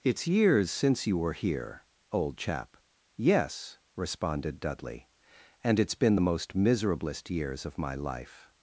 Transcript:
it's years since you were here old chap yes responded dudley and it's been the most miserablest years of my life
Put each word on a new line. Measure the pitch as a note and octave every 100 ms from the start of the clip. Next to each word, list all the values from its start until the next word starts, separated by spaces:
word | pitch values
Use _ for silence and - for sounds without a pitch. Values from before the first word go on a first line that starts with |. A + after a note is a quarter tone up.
it's | C3+ -
years | E3 G3+ G#3 A#2+ F2+
since | - C#3 B2
you | - F2+
were | E2 D2+
here | G2+ C#2 A1+ - _ _ _
old | G#2 D2+
chap | C2+ - D2 A1+ _ _ _ _
yes | - - F#3+ D2 - - - _
responded | - F2+ - E2+ D2+ D2+ C#2
dudley | D#2 C2 B1+ A#1 _ _ _ - - _
and | A#2+ A2
it's | G#2
been | - A#2
the | G2+ F2
most | E2 -
miserablest | F#2+ G#2 A#2+ G#2 E2+ D#2+ C#2+ -
years | E2+ C#2+ C2+ D#2
of | C#2+
my | D2 C2+
life | C#2+ B1 B1+ - - _